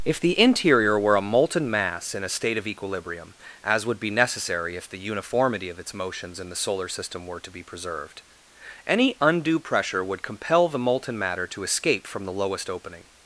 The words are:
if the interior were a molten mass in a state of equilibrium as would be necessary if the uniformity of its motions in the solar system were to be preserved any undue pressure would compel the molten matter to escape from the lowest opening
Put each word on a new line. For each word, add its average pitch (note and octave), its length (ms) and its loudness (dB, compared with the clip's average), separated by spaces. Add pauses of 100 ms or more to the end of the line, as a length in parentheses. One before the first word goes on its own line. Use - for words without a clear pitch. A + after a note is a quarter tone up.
if - 160 0
the F3 200 4
interior B2 600 6
were G#2 160 6
a G2 60 4
molten B2+ 480 2
mass F#2+ 460 -2
in G2 80 -6
a F#2 60 -6
state A2+ 280 -2
of G2+ 80 -4
equilibrium F2+ 720 -8 (280)
as G#2+ 220 2
would A2+ 140 0
be A2 100 -2
necessary F#2 680 0
if F2+ 140 -12
the G2 80 -12
uniformity G#2 720 -2
of E2+ 80 -10
its F2+ 160 -12
motions F#2 460 -8
in F#2 100 -10
the F2 60 -12
solar F#2+ 320 -4
system F2+ 400 -8
were F2 120 -10
to F#2 120 -14
be F2+ 100 -14
preserved E2+ 640 -10 (640)
any A#3+ 340 4
undue D#3+ 380 4
pressure G2 440 0
would F#2+ 200 -4
compel E3 460 2
the C#3+ 100 -2
molten B2 400 0
matter F2+ 260 -2
to G2 160 -10
escape G#2 460 0
from G2+ 180 -8
the F#2 80 -4
lowest G2 340 -2
opening F2 380 -10 (200)